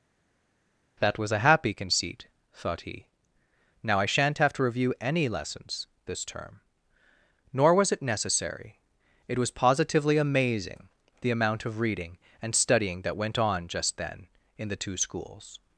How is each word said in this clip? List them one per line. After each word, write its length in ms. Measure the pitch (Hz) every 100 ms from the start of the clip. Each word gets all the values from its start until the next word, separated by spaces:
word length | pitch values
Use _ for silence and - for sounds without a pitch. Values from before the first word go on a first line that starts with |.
| _ _ _ _ _ _ _ _ _ _
"That 200 | 104 -
was 120 | 104
a 80 | 107
happy 340 | 127 160 110
conceit," 540 | - 95 - 87 - - _ _
thought 280 | - 92 85
he. 260 | - - - _ _ _ _ _ _ _
"Now 160 | 113 98
I 60 | 101
shan't 320 | - 143 147
have 140 | 143
to 100 | -
review 300 | 127 117 127 -
any 300 | 120 170 139
lessons 580 | 90 73 - - - - _ -
this 180 | -
term." 360 | - - 78 104 _ _ _ _ _ _ _ _ _
Nor 200 | 127 151
was 200 | 180 196
it 100 | -
necessary. 800 | 135 107 98 - 90 - 110 - _ _ _ _ -
It 100 | 123
was 120 | 120
positively 680 | - 127 135 156 156 147 151
amazing 720 | 147 135 127 110 90 - - _ _ _
the 100 | 123
amount 340 | 117 110 110
of 140 | 123 110
reading 400 | 113 92 85 87 _ _
and 120 | 113
studying 480 | - - 117 101 90
that 140 | 90 82
went 220 | 107 113
on 300 | 110 90 87
just 280 | 110 - -
then 300 | 82 - - _ _ -
in 120 | 107
the 80 | 98
two 200 | - 92
schools! 640 | - 90 - 98 - - _